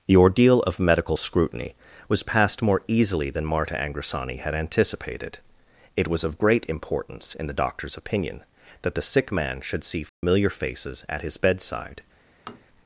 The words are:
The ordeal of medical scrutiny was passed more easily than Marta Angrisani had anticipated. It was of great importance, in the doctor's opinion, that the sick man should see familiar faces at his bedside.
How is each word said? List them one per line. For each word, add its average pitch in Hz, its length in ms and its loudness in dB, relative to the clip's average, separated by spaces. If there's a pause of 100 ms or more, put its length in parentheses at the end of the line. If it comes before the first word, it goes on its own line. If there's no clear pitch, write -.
The 95 100 8
ordeal 123 460 8
of - 160 -2
medical 85 360 4
scrutiny 62 640 -2 (320)
was - 160 0
passed - 380 2
more 101 260 2
easily 95 420 2
than 78 160 -4
Marta 78 280 -2
Angrisani 69 640 -6
had 76 160 -6
anticipated. - 880 -2 (560)
It 87 120 0
was 82 160 0
of 78 160 -4
great 110 320 2
importance, - 720 -6
in 76 80 -6
the 71 60 -8
doctor's 69 440 -4
opinion, 82 460 -4 (400)
that 90 120 -2
the 80 60 0
sick - 300 2
man 69 300 -4
should - 220 -6
see 82 200 -4
familiar 92 460 0
faces - 600 -6
at 73 140 -6
his 76 140 -8
bedside. - 680 -2 (840)